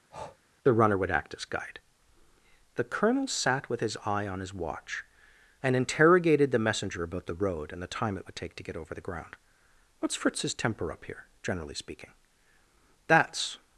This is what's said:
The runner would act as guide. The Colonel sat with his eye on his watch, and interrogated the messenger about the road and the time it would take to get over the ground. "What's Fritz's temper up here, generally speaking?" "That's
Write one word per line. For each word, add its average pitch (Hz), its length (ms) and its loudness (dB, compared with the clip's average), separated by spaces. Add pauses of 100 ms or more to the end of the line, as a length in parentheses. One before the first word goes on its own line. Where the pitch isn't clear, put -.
(640)
The 135 100 6
runner 107 240 6
would 92 140 0
act 76 220 -2
as - 120 -12
guide. - 340 -8 (960)
The - 80 -2
Colonel 262 440 0
sat 135 420 -2
with 120 100 -4
his 107 260 -2
eye 101 220 0
on 95 120 -6
his 95 140 -8
watch, - 500 -6 (600)
and 127 120 2
interrogated 151 760 6
the 120 80 2
messenger 104 440 0
about 87 240 -6
the 87 60 -6
road 87 400 -2
and 90 80 -10
the 90 60 -8
time 101 300 -4
it - 80 -10
would - 100 -16
take - 200 -10
to - 60 -12
get - 140 -10
over 80 160 -10
the - 80 -10
ground. 82 360 -10 (640)
"What's - 160 -2
Fritz's - 380 -2
temper 104 360 -2
up - 140 -14
here, - 240 -14 (140)
generally 82 320 -6
speaking?" - 380 -14 (960)
"That's - 520 4 (180)